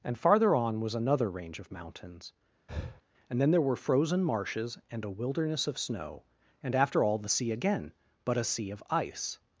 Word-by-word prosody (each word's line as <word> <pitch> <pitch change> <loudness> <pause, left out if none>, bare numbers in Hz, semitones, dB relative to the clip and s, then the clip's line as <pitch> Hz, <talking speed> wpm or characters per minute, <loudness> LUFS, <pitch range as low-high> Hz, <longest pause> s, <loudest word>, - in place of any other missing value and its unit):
And 120 -1 -4
farther 210 +5 +6
on 115 -2 0
was 110 +1 -3
another 120 0 +2
range 85 -4 -9
of - - -16
mountains; 90 -1 -13 1.0
and 120 - -1
then 140 +3 +5
there 175 -2 +6
were 135 -3 +1
frozen 160 +11 +2
marshes 110 - -2
and 115 -2 -7
a 105 - -5
wilderness 140 - -1
of - - -4
snow, - - -5 0.4
and 130 -1 -3
after 135 +1 +4
all 105 +1 +2
the 105 -1 -10
sea 115 +3 +2
again, 195 - -1 0.3
but 125 -1 0
a 120 - +1
sea 110 -4 -1
of 100 0 -10
ice. - - -2
120 Hz, 190 wpm, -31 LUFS, 110-145 Hz, 1.0 s, farther